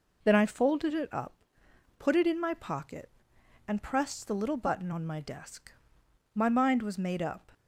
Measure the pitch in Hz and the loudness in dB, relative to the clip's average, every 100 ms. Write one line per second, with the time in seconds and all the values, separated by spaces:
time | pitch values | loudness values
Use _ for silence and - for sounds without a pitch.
0 | _ _ 214 208 214 - 254 302 311 311 | _ _ 4 6 4 2 2 2 0 -2
1 | 294 - - _ _ _ _ _ _ _ | -4 -6 -8 _ _ _ _ _ _ _
2 | - 330 339 330 339 330 - 143 - - | 2 4 2 0 -2 -4 -6 -8 -8 -16
3 | - _ _ _ _ _ - 208 - 269 | -16 _ _ _ _ _ -4 -4 0 0
4 | 285 - - 202 220 294 240 165 180 170 | 0 -6 -6 -4 -2 -2 -2 -2 -4 -6
5 | 165 156 151 - - - - - _ _ | -6 -8 -8 -14 -14 -18 -20 -20 _ _
6 | _ _ _ 214 226 240 262 254 214 190 | _ _ _ 0 2 4 4 2 0 -2
7 | 185 180 160 - - _ | -2 0 -2 -4 -14 _